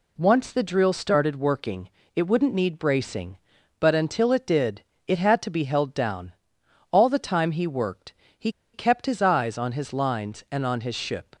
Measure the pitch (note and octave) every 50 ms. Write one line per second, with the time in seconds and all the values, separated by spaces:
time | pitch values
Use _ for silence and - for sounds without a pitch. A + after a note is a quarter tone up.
0 | _ _ _ - D#3+ F#3+ A3+ C4 - - - C4 G#3+ F3 F3 F#3+ F#3+ F#3 F3+ -
1 | - - - D3 D3 D3+ C#3+ C3+ C3+ C#3+ C#3+ - - A#2 F#2+ F#2 F#2+ - _ _
2 | _ _ _ E3 F3 F3 A3 B3+ C#4 C4+ G#3 F#3+ F#3 F#3 D#3 - - D3+ C#3 C3+
3 | B2 - - G#2+ F2 F2 F#2+ _ _ _ _ _ _ _ _ _ - D#3+ D#3 D#3+
4 | D#3 D3+ - - A3+ A#3+ B3+ B3+ _ - E3+ D3+ C3 A2+ G2+ - _ _ _ _
5 | _ - F#3 E3+ F3+ G#3 A3 - - - D#3+ E3 D3+ C3 D3 C#3+ D3 C#3 - -
6 | B2 A2 G2 F2+ F2 F2+ - _ _ _ _ _ _ _ _ _ _ _ - F#3+
7 | A3+ C4 C4 C#4 - - F#3+ E3+ D#3+ E3+ D#3 D#3+ F3 E3+ C3+ C3 A2+ G2 F#2 _
8 | _ - _ _ _ _ _ _ - A#3+ - _ _ _ _ - - A#3 A#3+ A#3+
9 | - C#4 B3 - G3 F#3+ F3 C#3 A#2+ A#2 A2 A#2+ A#2+ B2 A#2+ D3 C#3 - - C3+
10 | C#3 C3 B2 A2 G#2 G#2 G#2+ - - _ C#3 C#3 C3+ B2+ B2 A#2+ A2 B2 A2+ -
11 | - - A#2 F2+ - _ - _